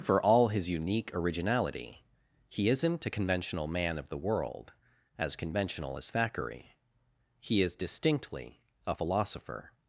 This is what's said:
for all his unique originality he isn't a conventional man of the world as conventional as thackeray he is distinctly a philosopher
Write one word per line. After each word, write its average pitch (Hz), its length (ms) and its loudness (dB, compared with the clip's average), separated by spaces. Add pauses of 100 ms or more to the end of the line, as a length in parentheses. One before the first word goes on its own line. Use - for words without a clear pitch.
for 98 180 4
all 117 280 6
his 104 200 0
unique 90 460 0
originality 85 880 -2 (460)
he 104 200 2
isn't 165 360 0
a 104 60 -2
conventional 90 580 0
man 85 300 0
of 71 100 -8
the 78 100 -6
world 80 540 -4 (460)
as 78 180 -2
conventional 80 640 -4
as - 140 -8
thackeray 62 640 -4 (640)
he 101 240 4
is 87 120 2
distinctly 85 880 -2 (240)
a 82 80 0
philosopher 85 800 -2 (180)